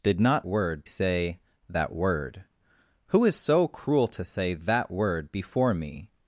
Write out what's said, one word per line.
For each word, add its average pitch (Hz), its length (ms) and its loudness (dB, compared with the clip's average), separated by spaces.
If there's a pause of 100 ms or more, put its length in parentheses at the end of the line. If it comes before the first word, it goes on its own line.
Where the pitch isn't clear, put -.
Did 98 160 2
not 127 280 2
word 90 420 -2
say 87 540 0 (300)
that 85 220 -2
word? 82 540 -2 (600)
Who 226 180 2
is 208 100 4
so 160 320 2
cruel 139 400 0
to - 160 -8
say 90 320 -2
that 101 340 -2
word 87 420 -2
before 117 440 0
me? 76 340 -8 (180)